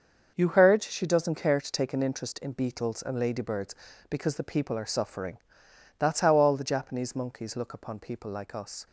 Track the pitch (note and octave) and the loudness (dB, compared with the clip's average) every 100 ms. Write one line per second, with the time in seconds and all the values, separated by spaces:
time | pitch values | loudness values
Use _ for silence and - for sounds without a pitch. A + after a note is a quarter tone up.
0 | _ _ _ - F3 F#3+ F#3 G#3 - - | _ _ _ -2 2 8 8 8 0 -6
1 | E3 E3+ E3 D3+ D#3+ C#3+ - - C3 C3+ | 0 0 0 -2 2 2 0 -4 -2 0
2 | C3+ C3+ B2 - C#3+ B2+ B2+ - A#2 A2+ | -2 -2 -8 -8 -10 -4 -4 -2 -4 -4
3 | - B2+ A#2+ A#2+ A2+ G#2 G2 - - - | -6 -2 -2 -2 -2 -4 -4 -12 -20 -20
4 | _ D3 D#3+ C#3+ D3 D3+ C#3 A2+ G#2+ - | _ -4 -4 -4 -4 -4 -2 -4 -2 -4
5 | G#2 - F#2 - _ _ _ - - _ | -4 -4 -8 -8 _ _ _ -20 -20 _
6 | D3+ - E3+ D3+ D3 C#3 C3+ C3+ - B2+ | -2 2 4 6 6 2 -2 -4 -4 -6
7 | B2 C3 B2 - A2 A#2+ A#2 - - G#2+ | -4 -6 -8 -8 -8 -6 -8 -10 -12 -12
8 | - A#2+ A2 G2+ G2 A2+ G2 - - | -10 -10 -8 -8 -8 -10 -10 -14 -16